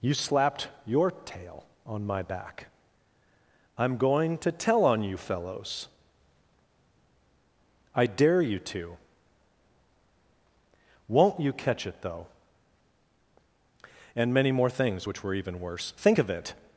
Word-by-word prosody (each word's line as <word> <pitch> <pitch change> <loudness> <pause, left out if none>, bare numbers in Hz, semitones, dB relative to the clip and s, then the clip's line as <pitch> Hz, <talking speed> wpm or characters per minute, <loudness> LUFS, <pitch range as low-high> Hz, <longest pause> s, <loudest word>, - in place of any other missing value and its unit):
"You 135 +5 +1
slapped 140 +1 +1 0.2
your 150 +11 +3
tail 90 - -15 0.2
on 105 -2 -7
my 100 -2 -3
back!" 90 0 -11 1.1
"I'm 125 +2 0
going 150 +6 +2
to 170 - 0
tell 225 +7 +3
on 110 -2 +4
you 95 -2 -5
fellows!" 90 0 -7 2.1
"I 120 0 +4
dare 155 +8 +5
you 105 - -1
to!" 85 -1 -9 2.1
"Won't 175 - +5
you 140 -3 0
catch - - -2
it - - -10
though!" - - -9 1.9
And 120 +1 +1
many 135 0 +5
more 125 -1 +3
things 120 -7 -2
which 100 +1 -7
were 95 -1 -3
even 95 -2 -6
worse. 90 -1 -7
Think 210 +2 +5
of - - +3
it. - - -6
125 Hz, 120 wpm, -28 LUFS, 95-145 Hz, 2.1 s, dare